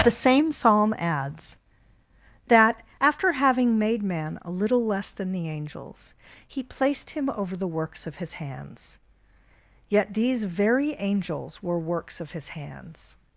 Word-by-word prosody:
The 235 - +7
same 270 +6 +5
psalm 215 -6 +4
adds, 150 -4 -4 0.9
that, 225 -1 +7 0.2
after 300 +6 +4
having 255 -5 +3
made 215 0 0
man 160 -5 -4
a 175 - -9
little 220 +6 +1
less 200 -2 -2
than 190 -2 -6
the 170 -4 -4
angels, 150 -1 -11 0.3
He 270 - -6
placed 265 +2 -2
him 275 -3 -2
over 195 -2 -5
the 190 0 -4
works 160 -1 -6
of 165 - -10
his 175 -3 -8
hands: 135 - -11 0.9
yet 205 -1 +2
these 235 +1 0
very 225 - +1
angels 195 -5 -4
were 175 -1 -2
works 170 +1 -5
of 155 - -11
his 150 -4 -10
hands. 160 +1 -13
200 Hz, 150 wpm, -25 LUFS, 170-240 Hz, 0.9 s, The